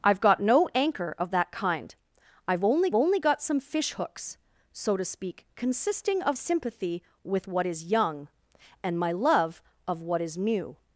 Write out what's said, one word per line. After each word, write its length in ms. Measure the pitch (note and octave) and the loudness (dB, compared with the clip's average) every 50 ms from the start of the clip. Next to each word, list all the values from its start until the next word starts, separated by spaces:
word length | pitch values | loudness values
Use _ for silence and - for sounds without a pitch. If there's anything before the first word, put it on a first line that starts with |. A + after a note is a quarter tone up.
| - | 4
I've 160 | G3+ G3+ F#3+ | 4 2 6
got 200 | - G#3 F#3+ - | 4 4 4 4
no 280 | G3+ G#3 A#3+ D4+ F4+ - - | 4 4 6 6 4 4 2
anchor 420 | C4 C#4 D#4+ C#4+ - F3 E3+ - - | 0 0 0 -2 -2 -6 -6 -4 -4
of 120 | F3+ F3 | -4 0
that 200 | G3 F3+ F3 _ | 0 0 0 _
kind; 420 | - - G#3 F#3 E3+ D3 G2 - - _ _ _ _ _ _ - _ _ _ | -4 -2 -2 0 0 -2 -4 -12 -18 _ _ _ _ _ _ -20 _ _ _
I've 160 | - F#3 F3 F#3 | -2 0 2 2
only 260 | G#3 C4+ E4 F#4 F#4 G#3+ | 2 4 4 2 2 2
only 240 | G#3+ C#4+ F4 G4+ | 2 4 4 2
got 240 | F#4+ - D4+ C#4+ - | 2 2 2 0 0
some 180 | - - D4+ C#4 | -2 -2 -2 -2
fish 340 | - - - D#4 C#4+ - - | -2 -2 -2 -2 -2 -2 -4
hooks, 440 | - - - _ - - - - _ _ _ _ _ _ _ | -6 -8 -8 _ -14 -14 -14 -16 _ _ _ _ _ _ _
so 240 | _ - - A3 G3+ | _ -4 -2 0 0
to 80 | F#3 F#3 | 0 -2
speak, 420 | - - _ F#3+ F#3 - - _ _ _ | -6 -6 _ -8 -10 -10 -10 _ _ _
consisting 680 | - A#3+ B3+ B3 - - G4+ G#4 - - G#4 G4 F#4+ | -4 -2 -2 -2 -2 -2 -4 -4 -2 -2 0 0 2
of 160 | - D#4+ C#4 | 0 0 -2
sympathy 680 | - - - F4 E4 - A#3+ - _ G3 F3 E3+ F3 _ _ _ _ _ | -2 -2 -2 -2 0 0 -4 -6 _ -6 -4 -4 -6 _ _ _ _ _
with 240 | F3 G3 F#3+ - | -2 -2 -2 -2
what 180 | G3 F3+ F3+ F3+ | -2 -2 -2 -2
is 200 | F3+ E3+ D#3+ D#3+ | -2 -4 -6 -4
young, 420 | E3+ G#3+ A3+ G#3+ E3 D3+ D3 C#3+ - _ _ _ _ _ _ - - - _ - | 0 2 2 2 0 -2 -8 -14 -16 _ _ _ _ _ _ -20 -20 -18 _ -4
and 160 | F#3 F3 E3+ | -4 -2 0
my 120 | F3 E3+ | 0 -2
love 500 | E3+ F3+ A#3 D4+ D#4+ G3+ E3 E3 E3+ - _ _ _ _ _ | -2 0 2 2 4 2 2 0 -4 -14 _ _ _ _ _
of 140 | - F3 E3 | -6 -6 -6
what 200 | E3 E3+ F3 E3 | -4 -4 -2 -2
is 160 | E3+ E3 D#3 | -2 -4 -4
new. 380 | F3 G3 A3 A3+ G3 E3+ - D3+ _ _ _ _ | -4 -2 0 0 -2 -4 -6 -12 _ _ _ _